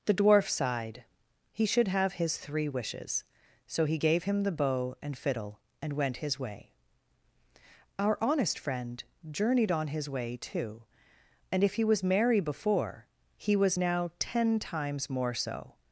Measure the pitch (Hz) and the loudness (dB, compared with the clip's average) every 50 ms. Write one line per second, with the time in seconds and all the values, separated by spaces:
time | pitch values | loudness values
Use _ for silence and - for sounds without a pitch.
0 | _ - 196 190 196 208 208 202 196 - - - 147 127 123 117 113 113 110 - | _ 2 2 4 6 8 8 6 6 2 -2 -2 -2 -2 -2 -4 -6 -8 -10 -12
1 | - _ _ _ _ _ _ _ _ _ _ - 220 202 - 240 240 190 185 196 | -18 _ _ _ _ _ _ _ _ _ _ -2 0 2 4 2 2 2 2 0
2 | 190 190 - - 170 160 - - - - 143 156 151 147 131 127 110 - - - | 0 0 0 -2 -2 -2 -2 -6 -8 -4 -4 -2 -2 -2 -2 -4 -4 -4 -8 -8
3 | - - - - - _ _ _ _ _ _ _ _ _ - - 160 147 160 151 | -8 -6 -6 -6 -6 _ _ _ _ _ _ _ _ _ -2 0 0 0 0 2
4 | 160 156 160 175 - 196 202 202 196 196 170 139 143 135 131 127 127 127 123 _ | 2 2 2 2 0 0 -2 0 0 -2 0 0 0 0 2 0 -2 -4 -6 _
5 | - 143 139 - - 147 123 120 104 104 104 _ _ _ _ _ - 151 143 143 | -8 -8 -8 -2 -2 -2 -2 -2 -4 -8 -10 _ _ _ _ _ -6 -4 -2 -2
6 | 143 131 120 - 160 147 - - 135 110 104 - - _ _ _ _ _ _ _ | -2 -2 -2 -4 -4 -4 -4 -4 -6 -8 -8 -12 -16 _ _ _ _ _ _ _
7 | _ _ _ _ _ _ _ _ _ _ _ - - - - - _ _ _ - | _ _ _ _ _ _ _ _ _ _ _ -20 -20 -20 -20 -20 _ _ _ -2
8 | 202 208 220 - 220 247 311 311 180 - - - - 147 131 123 123 120 120 120 | 0 0 2 2 2 0 2 2 2 0 -2 -4 -4 -4 -2 -2 -4 -6 -8 -10
9 | - _ _ _ - 156 147 - 208 233 254 254 226 185 175 156 156 147 143 156 | -14 _ _ _ -14 -10 -2 0 2 4 4 4 4 2 2 0 0 -2 -2 -4
10 | 143 143 135 131 120 117 123 123 - - - 180 127 107 107 113 113 _ _ _ | -4 -2 -4 -4 -2 -4 -6 -8 -10 -6 -4 -4 -2 -2 -6 -10 -16 _ _ _
11 | _ _ _ _ _ _ _ _ _ _ - 185 196 196 - - 220 214 220 196 | _ _ _ _ _ _ _ _ _ _ 2 2 2 2 2 0 2 2 2 2
12 | 185 185 185 202 226 247 240 208 160 151 139 - - 208 214 170 117 95 98 110 | 4 2 4 4 4 4 4 4 2 0 -4 -2 0 2 2 2 0 -2 -6 -12
13 | - _ _ _ _ _ _ _ - - 208 196 196 190 - 180 180 180 175 175 | -18 _ _ _ _ _ _ _ 0 2 4 4 4 2 2 0 0 0 0 0
14 | 175 170 _ _ - - - 233 233 226 226 220 - - - 160 147 143 143 143 | -2 -4 _ _ -10 -2 0 2 2 2 2 0 -2 -4 -4 -4 -2 -2 -2 -4
15 | - - 135 127 127 123 120 - - 110 - - - 131 - _ _ _ | -4 -4 -2 0 0 -2 -2 -2 -4 -4 -6 -8 -10 -12 -20 _ _ _